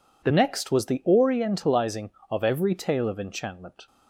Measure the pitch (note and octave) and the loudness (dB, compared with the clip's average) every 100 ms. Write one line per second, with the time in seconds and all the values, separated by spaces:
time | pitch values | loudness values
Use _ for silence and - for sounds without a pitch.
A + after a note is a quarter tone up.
0 | _ _ - D#3 C#4 - - C3 - B2+ | _ _ 0 2 2 -2 -2 -2 0 -2
1 | - G#3 C4 B3 A3 G3 D#3 B2 A#2 G#2+ | 4 4 4 0 -2 -2 0 0 0 -6
2 | G#2 _ _ G#2+ A2 C3+ G3 F#3 - C3+ | -10 _ _ 0 0 2 0 -2 -2 0
3 | A#2 G2+ G2 - A2 F2+ F2 - - _ | 0 -4 -8 -8 -10 -10 -18 -20 -20 _